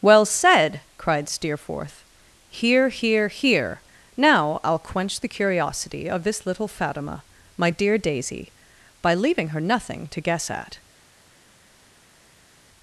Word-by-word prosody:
'Well 215 +1 +9
said!' 210 - +5 0.2
cried 150 -3 -1
Steerforth. 150 -3 -7 0.4
'Hear, 255 +3 +3
hear, 220 -3 +1
hear! 240 +4 +1 0.4
Now 250 - +5
I'll 160 +1 +1
quench 190 +4 -4
the 250 - -5
curiosity 195 -6 -3
of 180 - -4
this 215 -1 -3
little 210 +4 -3
Fatima, 145 -6 -7 0.3
my 175 - +2
dear 200 +6 +1
Daisy, 150 - -5 0.5
by 175 -1 +4
leaving 230 - 0
her 155 0 -6
nothing 205 -2 -3
to 165 +3 -9
guess 170 -1 -2
at. - - -10
185 Hz, 120 wpm, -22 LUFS, 160-220 Hz, 0.5 s, Well